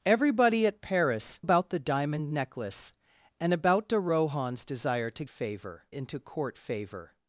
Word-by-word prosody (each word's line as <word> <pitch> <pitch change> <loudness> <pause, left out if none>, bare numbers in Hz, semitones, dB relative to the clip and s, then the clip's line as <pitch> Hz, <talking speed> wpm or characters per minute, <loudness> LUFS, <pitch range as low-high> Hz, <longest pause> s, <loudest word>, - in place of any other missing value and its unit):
Everybody 230 0 +5
at 210 0 0
Paris 170 - 0
about 180 0 +3
the 180 - -2
Diamond 145 +2 -1
Necklace, 130 -8 -5 0.5
and 170 +1 +1
about 180 +5 +3
de 225 - +3
Rohan's 150 - 0
desire 120 -3 -2
to 135 +7 -8
favor 100 -8 -8
into 135 -3 -8
court - - -6
favor. 105 -2 -8
150 Hz, 140 wpm, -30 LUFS, 125-185 Hz, 0.5 s, Everybody